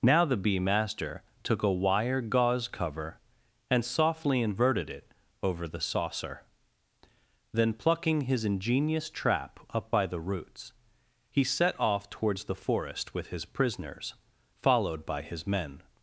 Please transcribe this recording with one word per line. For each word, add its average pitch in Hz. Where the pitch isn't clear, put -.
Now 151
the 135
bee 98
master 92
took 107
a 101
wire 101
gauze 123
cover 80
and 123
softly 156
inverted 107
it 69
over 85
the 82
saucer. 82
Then, 113
plucking 160
his 123
ingenious 123
trap 80
up -
by 101
the 85
roots, -
he 139
set -
off 104
towards 104
the -
forest 82
with 85
his 85
prisoners, -
followed 95
by 73
his 80
men. 82